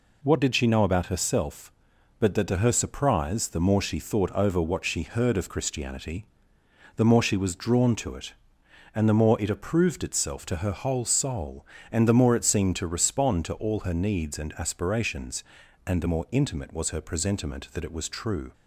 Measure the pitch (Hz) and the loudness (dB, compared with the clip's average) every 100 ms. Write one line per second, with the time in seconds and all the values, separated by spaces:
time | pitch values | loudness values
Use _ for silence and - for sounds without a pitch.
0 | _ _ 135 151 135 - 117 110 98 90 | _ _ 2 4 4 4 4 4 4 2
1 | - 92 - 120 73 - - _ _ _ | 0 -4 0 0 -2 -8 -20 _ _ _
2 | _ _ 110 95 95 90 120 117 - - | _ _ 0 2 0 2 2 2 -2 0
3 | 139 98 73 104 - 82 90 101 - 80 | 2 2 0 -4 -4 0 2 2 2 -6
4 | - 113 90 - 101 90 82 90 - 90 | -4 0 0 0 0 0 -2 -2 -4 -6
5 | 78 117 123 85 80 - - - 67 67 | -6 -2 0 0 -4 -6 -6 -8 -10 -10
6 | - 87 - _ _ _ _ _ - - | -8 -10 -12 _ _ _ _ _ -16 0
7 | 113 117 113 101 95 87 - 123 123 110 | 4 6 4 0 -2 -4 0 2 2 0
8 | - 65 - - _ _ _ - - 107 | -6 -12 -16 -20 _ _ _ -20 -10 0
9 | 107 107 110 113 104 98 - 165 180 - | 4 6 6 4 0 -4 0 2 2 0
10 | 80 - - 69 - 85 104 90 135 131 | -6 -4 -4 -8 -6 -4 -4 -4 -4 -4
11 | 113 - 139 120 73 67 - - - 113 | -2 -2 -2 -4 -8 -10 -18 -20 -4 2
12 | 113 117 123 120 - 107 98 87 87 85 | 6 8 6 6 2 2 2 0 -4 -2
13 | - - 139 87 80 85 107 107 92 85 | -2 0 0 0 -2 -6 -4 -4 -2 -2
14 | 101 95 78 73 76 - 82 - 87 113 | 0 -2 -4 -6 -8 -6 -8 -4 -2 -2
15 | 110 69 64 - - - - _ - 87 | -2 -6 -8 -10 -12 -20 -20 _ -2 0
16 | 85 82 - 127 143 76 67 80 80 80 | 0 -2 0 0 0 -2 -8 -6 -4 -6
17 | - 82 95 101 76 67 - - 76 80 | -6 -4 -2 -2 -6 -8 -10 -10 -8 -8
18 | - - 117 90 65 _ | -10 -8 -6 -6 -6 _